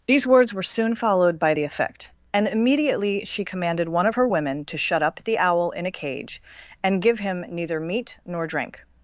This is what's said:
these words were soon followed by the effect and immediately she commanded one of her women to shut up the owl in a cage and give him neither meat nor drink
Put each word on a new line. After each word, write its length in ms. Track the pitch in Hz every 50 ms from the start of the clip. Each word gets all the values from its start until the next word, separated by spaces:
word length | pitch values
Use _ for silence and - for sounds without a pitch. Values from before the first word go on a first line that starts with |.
| _
these 200 | - 262 285 -
words 260 | 254 262 254 247 233 208
were 100 | 190 180
soon 320 | - - 226 226 226 233
followed 420 | - 233 220 196 185 180 175 170 156
by 140 | 156 156
the 120 | 156 151 147
effect 460 | 143 - - 131 - - - - - - _ - _ -
and 140 | 202 214
immediately 760 | 214 - 220 226 254 277 294 302 285 190 - 202 208 202 202 -
she 180 | - - - 196
commanded 460 | - - 185 175 170 170 165 170 165
one 160 | 165 170 180
of 100 | 220 220
her 140 | 247 254
women 400 | 247 202 160 151 139 135 147 147
to 100 | - -
shut 260 | 151 - - 180 156
up 180 | 147 156 - - -
the 140 | 226 226 -
owl 320 | 180 180 175 170 175 175
in 160 | - - 175
a 40 | 190
cage 520 | - - - 143 127 120 - - - - _ - - - - - - _
and 180 | - 190 196 185
give 160 | 175 233 233 214
him 240 | 202 196 185 180 175 170
neither 320 | 175 170 170 156 165 156
meat 380 | 160 165 185 247 240 - - - _
nor 220 | 180 175 170 165
drink 380 | 156 160 147 127 - - - - _ _ _